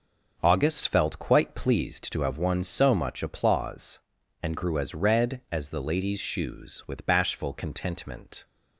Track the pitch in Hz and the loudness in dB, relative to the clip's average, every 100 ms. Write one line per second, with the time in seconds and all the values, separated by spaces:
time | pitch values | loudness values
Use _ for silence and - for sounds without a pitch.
0 | _ _ _ _ 85 92 151 - - 90 | _ _ _ _ 4 4 4 0 2 2
1 | 78 - - 131 - - 131 104 60 - | 2 -2 4 4 4 -2 2 2 0 -6
2 | - - 71 67 90 90 90 - 135 101 | -4 -2 -2 0 0 2 0 2 4 4
3 | 67 - 80 - 110 78 57 50 - - | 0 -4 -6 0 2 2 -2 -6 -6 -6
4 | _ _ _ _ 82 80 87 76 71 78 | _ _ _ _ -4 -2 0 0 -2 0
5 | 104 113 120 127 _ 80 69 78 69 90 | 2 4 2 -4 _ -4 -4 -4 0 0
6 | 98 101 - - 69 55 53 - - 67 | 0 -2 -2 -2 -4 -6 -8 -8 -6 -6
7 | - 90 90 - 73 - 82 73 90 87 | 0 2 2 -2 -6 -4 -6 -4 -4 -6
8 | - 58 52 - - _ _ | -8 -12 -10 -14 -14 _ _